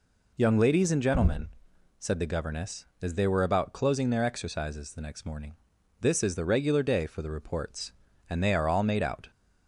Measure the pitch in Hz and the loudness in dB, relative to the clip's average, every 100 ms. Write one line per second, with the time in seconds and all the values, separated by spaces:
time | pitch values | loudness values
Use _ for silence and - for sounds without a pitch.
0 | _ _ _ - 117 110 120 165 185 156 | _ _ _ 2 4 6 6 4 2 2
1 | 127 139 87 76 - - - _ _ _ | 2 4 4 2 -8 -14 -20 _ _ _
2 | - 90 82 82 78 78 98 - - _ | -4 -2 0 -2 -2 -6 -8 -10 -18 _
3 | 90 85 98 95 92 95 - - 139 135 | -6 0 2 2 2 2 0 -2 0 0
4 | 127 117 120 - 85 - 76 76 71 - | 0 0 -2 -4 -8 -6 -6 -8 -12 -12
5 | 76 - 82 76 73 78 _ _ _ _ | -12 -10 -10 -10 -12 -16 _ _ _ _
6 | 127 165 104 90 85 117 143 147 139 107 | 0 0 -2 -2 0 0 2 0 2 0
7 | 78 - 78 78 - 85 - - - _ | -2 -6 -8 -8 -6 -6 -6 -10 -14 _
8 | _ _ _ 85 98 90 78 90 104 104 | _ _ _ 0 2 2 2 2 2 0
9 | 78 - - _ _ _ | -2 -4 -14 _ _ _